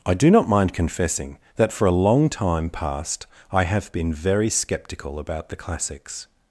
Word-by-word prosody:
I 90 - +1
do 150 - +6
not 230 +1 +6
mind 100 -4 +3
confessing 75 -5 -2 0.2
that 110 -1 +3
for 110 - 0
a 90 - +5
long 105 +12 +4
time 85 - -2
past 75 -2 -5 0.2
I 95 -1 +3
have 105 +2 -2
been 85 -3 -3
very 95 +8 0
sceptical 70 -8 -3
about 75 - -8
the - - -9
classics. - - -7
90 Hz, 175 wpm, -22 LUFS, 80-105 Hz, 0.2 s, do